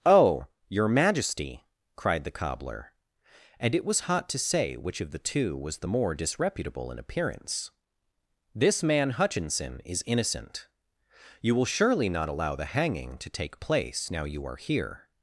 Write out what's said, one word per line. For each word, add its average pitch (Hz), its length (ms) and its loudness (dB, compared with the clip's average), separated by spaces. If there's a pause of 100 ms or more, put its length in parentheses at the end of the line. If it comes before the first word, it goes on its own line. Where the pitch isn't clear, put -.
"Oh, 117 420 8 (200)
your 104 200 2
majesty!" 120 760 2 (280)
cried 82 300 0
the 87 60 -6
cobbler, 65 640 -6 (640)
and 117 160 0
it 170 100 0
was 208 160 0
hot - 300 -2
to - 80 -4
say 107 380 0
which 90 260 -6
of 78 80 -4
the 80 80 -8
two 110 380 0
was 71 220 -6
the 85 100 -4
more 98 280 0
disreputable 76 800 -4
in 60 60 -10
appearance, - 760 -6 (840)
"this 160 280 4
man 147 280 2
Hutchinson 78 720 -2
is 90 220 -6
innocent. - 600 -2 (720)
You 117 140 2
will 127 100 4
surely 196 440 2
not 80 200 0
allow 73 260 -2
the 76 120 -6
hanging 92 520 -4
to - 100 -14
take - 300 -8
place, - 520 -4
now 80 140 -4
you 73 200 -6
are 62 120 -8
here." 98 520 -4 (140)